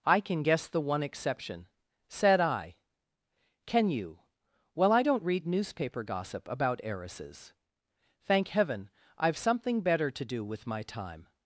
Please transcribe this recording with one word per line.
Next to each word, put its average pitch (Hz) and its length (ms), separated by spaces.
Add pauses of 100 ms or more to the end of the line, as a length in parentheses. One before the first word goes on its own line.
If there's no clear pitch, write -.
"I 180 140
can 170 240
guess 156 260
the 165 120
'one 147 240
exception'!" 107 640 (400)
said 196 320
I. 110 360 (920)
"Can 226 240
you? 95 300 (540)
Well, 190 180
I 247 120
don't 254 220
read 180 220
newspaper 170 580
gossip 92 460
about 127 340
heiresses. 90 680 (680)
Thank 196 280
heaven, 131 420 (260)
I've 160 200
something 233 440
better 165 300
to 131 140
do 113 200
with 107 220
my 110 160
time. 90 460 (160)